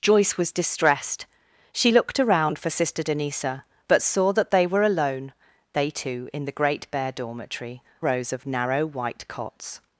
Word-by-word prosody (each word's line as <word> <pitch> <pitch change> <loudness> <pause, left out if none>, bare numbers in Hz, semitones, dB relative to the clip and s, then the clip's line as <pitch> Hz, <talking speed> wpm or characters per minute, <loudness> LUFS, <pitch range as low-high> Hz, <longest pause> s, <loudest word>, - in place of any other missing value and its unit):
Joyce 205 -1 +5
was 175 -2 0
distressed; 160 -4 +1 0.4
she 240 - +4
looked 240 +3 +4
around 160 - +3
for 165 - -3
Sister 165 0 -1
Denisa, 145 -3 -3 0.2
but - - +6
saw 190 0 +3
that 215 +1 +1
they 185 -2 +6
were 195 +3 +2
alone, 140 -10 0 0.4
they 145 0 0
two, 125 -4 -6
in 145 0 -6
the 140 - -6
great 145 0 -1
bare 135 -2 -3
dormitory, 120 0 -9 0.2
rows 125 -1 -1
of 130 +1 -7
narrow 130 +3 0
white 125 -6 -6
cots. - - -10
145 Hz, 160 wpm, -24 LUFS, 130-175 Hz, 0.4 s, but